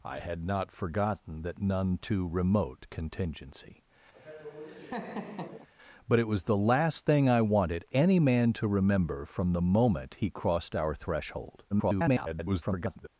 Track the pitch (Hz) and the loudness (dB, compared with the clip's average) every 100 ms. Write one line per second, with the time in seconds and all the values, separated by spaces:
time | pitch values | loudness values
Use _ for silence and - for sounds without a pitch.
0 | - 69 90 85 85 98 92 - 92 101 | -10 -10 -8 -6 -4 -4 -4 -6 -6 -2
1 | 104 98 - 80 85 - 101 95 95 92 | -2 -4 -8 -8 -8 -2 0 0 0 -2
2 | - 101 87 87 92 104 71 64 - - | -2 -2 0 0 2 2 0 -8 -14 -8
3 | 80 - 90 71 67 - - - _ _ | -8 -4 -6 -6 -14 -18 -20 -20 _ _
4 | _ - 156 156 151 - - - - 233 | _ -20 -20 -18 -16 -16 -16 -16 -12 -12
5 | - 220 185 - - - - _ - - | -10 -12 -10 -12 -12 -14 -20 _ -20 -20
6 | - 117 113 104 - 101 104 131 160 - | 0 2 2 -2 0 2 4 4 2 0
7 | - 147 135 120 110 104 87 85 - 127 | 2 4 6 4 4 4 2 -2 -2 2
8 | 175 185 143 123 117 110 110 101 95 98 | 4 6 6 4 2 2 2 4 4 4
9 | 80 71 73 - 90 87 90 101 123 80 | 0 -4 -8 -4 0 2 4 4 4 0
10 | 67 - 98 - 101 85 - 90 78 76 | -6 -6 -6 -2 0 0 -2 -4 -2 -4
11 | - 78 - - - - _ 101 104 101 | -4 -4 -4 -10 -12 -18 _ 0 2 0
12 | 165 127 - 82 85 95 - 95 95 - | 2 0 -2 -6 -2 -2 -2 -4 -4 -8
13 | - | -20